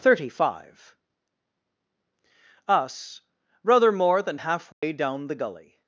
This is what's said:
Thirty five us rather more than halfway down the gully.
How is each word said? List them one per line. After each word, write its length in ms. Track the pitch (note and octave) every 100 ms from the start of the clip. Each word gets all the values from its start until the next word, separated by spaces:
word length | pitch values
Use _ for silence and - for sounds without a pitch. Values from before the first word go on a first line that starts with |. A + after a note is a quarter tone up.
Thirty 560 | C4 G#3 C3 - D3+ E2
five 380 | - _ - _ _ _ _ _ _ _ _ _ _ _ _ _ _ _ _ _ -
us 540 | F#3+ C3 - - - _ _ _ _
rather 280 | G3+ B3 A3+
more 320 | G3 F3+ F#3
than 160 | F#3 C#3+
halfway 560 | D#3 E3+ - _ D#3
down 340 | D3 C#3 C#3 C#3+
the 80 |
gully. 400 | C3+ A#2 E2+ D#2+ _